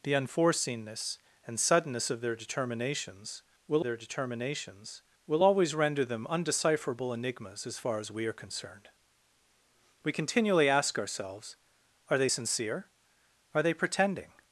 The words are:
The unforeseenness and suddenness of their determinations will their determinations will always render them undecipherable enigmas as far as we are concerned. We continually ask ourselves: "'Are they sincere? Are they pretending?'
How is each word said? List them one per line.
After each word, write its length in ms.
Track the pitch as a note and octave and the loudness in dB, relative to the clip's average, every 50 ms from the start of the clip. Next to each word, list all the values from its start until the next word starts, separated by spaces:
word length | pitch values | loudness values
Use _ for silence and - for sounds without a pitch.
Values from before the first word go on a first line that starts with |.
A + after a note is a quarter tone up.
| - | 0
The 100 | C#3+ C#3+ | 2 2
unforeseenness 1040 | C#3 C3+ B2 - - E3 E3+ D#3+ - - C3+ B2 A2+ A2 G#2+ A2 - - - - - _ _ _ _ _ | 2 2 0 2 4 6 6 4 4 -2 -2 -4 -6 -8 -10 -10 -8 -8 -8 -8 -10 _ _ _ _ _
and 140 | - A#2 A2 | -8 -2 0
suddenness 500 | - - E3+ E3+ E3 D3+ B2 A#2+ - - | 4 6 6 4 4 2 -4 -4 -2 -2
of 120 | B2+ A#2 | -2 -2
their 140 | A#2+ A#2+ A2+ | -2 -2 -2
determinations 1080 | A2+ A2 - - C#3+ C3 B2 A#2+ A2+ A#2+ C3+ D3 - - - F#2+ G2 A2 - - - _ _ _ _ _ | -4 -6 -6 -4 -4 -2 -2 -2 -2 -2 -2 -2 -4 -6 -8 -14 -14 -14 -14 -14 -14 _ _ _ _ _
will 180 | - D3+ D#3 | 0 0 2
their 140 | - B2 A#2 | 2 0 -4
determinations 1080 | A2+ - - - - C3+ B2 A#2+ A#2 A#2+ C3+ D3 - - - F#2+ G2 A2 - - - _ _ _ _ _ | -6 -8 -8 -6 -6 -4 -4 -4 -4 -4 -4 -4 -6 -8 -12 -16 -18 -18 -18 -18 -18 _ _ _ _ _
will 180 | - D3+ D#3+ F#3 | -2 2 6 6
always 320 | G3 G3+ G3 F3+ D3 C#3+ | 6 8 6 4 2 4
render 300 | D#3 D3+ D3+ D3 C#3+ C3+ | 2 2 2 4 2 0
them 200 | A#2+ A#2+ A2 A#2 | 0 0 -4 -2
undecipherable 840 | D3+ E3 E3+ E3+ D#3 C3+ - - E3 D#3 D3 - D3 B2 A#2+ B2+ B2 A#2+ | -2 -2 0 0 0 0 2 2 2 2 2 0 -4 -4 -2 -4 -4 -4
enigmas 520 | A#2 A#2+ B2+ B2 - A#2 F#2+ G2 - - | -2 -4 -4 -6 -6 -12 -14 -12 -10 -10
as 120 | B2 A2+ | -10 -10
far 220 | - - B2+ A2 G#2+ | -4 -4 -2 -2 -2
as 100 | G#2+ G#2 | -4 -6
we 160 | G2+ A2 A2+ | -6 -4 -4
are 80 | A2 G#2+ | -4 -4
concerned. 560 | - - G2+ - - - F#2 F2+ G2 _ - _ _ _ _ _ _ _ _ _ _ _ _ _ _ _ _ _ _ _ _ _ _ - | -6 -12 -12 -10 -10 -10 -12 -16 -18 _ -20 _ _ _ _ _ _ _ _ _ _ _ _ _ _ _ _ _ _ _ _ _ _ -6
We 80 | D#3 | -4
continually 580 | D3 - D#3+ - - A#3+ A3 G#3 F#3+ E3 D3 C#3 | -4 -2 -4 0 0 2 2 4 4 6 6 6
ask 280 | C#3 C#3+ C#3 - - | 6 4 2 0 -4
ourselves: 580 | B2+ G#2 - - - G2+ F#2+ F#2+ G#2+ - - - _ _ _ _ _ _ _ _ _ _ - | -4 -6 -4 -6 -8 -8 -8 -10 -12 -14 -18 -20 _ _ _ _ _ _ _ _ _ _ 0
"'Are 80 | D3+ | 2
they 120 | C3 C3+ | 2 2
sincere? 600 | B2+ - - A#2 A2 - - A2+ G#2+ B2 F3+ - _ _ _ _ _ _ _ _ _ _ _ _ _ - | 2 0 -2 -2 -4 -4 -4 -4 -4 -4 -6 -8 _ _ _ _ _ _ _ _ _ _ _ _ _ -2
Are 80 | D3+ | 2
they 120 | D3+ E3 D#3+ | 2 2 2
pretending?' 580 | - F#3 E3+ - - F#3+ G3+ F#3 A#2+ - - _ - _ _ | 0 -2 -2 2 2 2 2 2 -4 -10 -14 _ -20 _ _